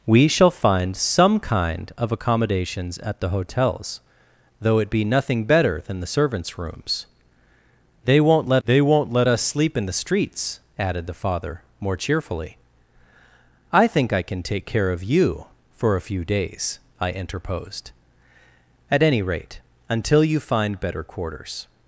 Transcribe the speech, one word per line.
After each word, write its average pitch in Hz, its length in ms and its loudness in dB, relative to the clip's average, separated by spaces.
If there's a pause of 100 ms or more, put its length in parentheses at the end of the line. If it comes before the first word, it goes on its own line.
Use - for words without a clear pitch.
"We 117 220 6
shall 180 240 6
find 95 460 2
some 202 420 4
kind 87 580 -2
of 113 140 -2
accommodations 101 880 -2
at - 220 -6
the 95 80 -2
hotels, 101 720 -2 (580)
though 110 200 2
it 104 100 -2
be 107 160 2
nothing 117 400 0
better 117 400 2
than 95 140 -6
the 90 80 -6
servants' 123 500 -2
rooms. - 480 -8 (1000)
They 131 140 4
won't 151 300 4
let 131 180 4
they 131 140 4
won't 143 320 2
let 123 160 2
us 117 140 2
sleep 156 340 -2
in 113 80 -2
the 92 80 -6
streets," - 680 -4 (180)
added 87 280 -2
the 85 80 -8
father, 85 500 -6 (160)
more 95 180 -2
cheerfully. 139 600 -4 (1160)
"I 208 140 6
think 127 260 0
I 92 80 0
can 92 200 -6
take 101 240 -4
care 98 240 0
of 90 140 -4
you 127 440 0 (280)
for 107 200 0
a 90 120 -6
few 92 160 -4
days," - 560 -4 (180)
I 92 140 -2
interposed; 92 760 -8 (1000)
"at 139 120 2
any 143 200 4
rate, 90 380 -6 (300)
until 147 340 4
you 156 160 0
find 104 400 -2
better 87 240 -6
quarters." - 640 -10 (200)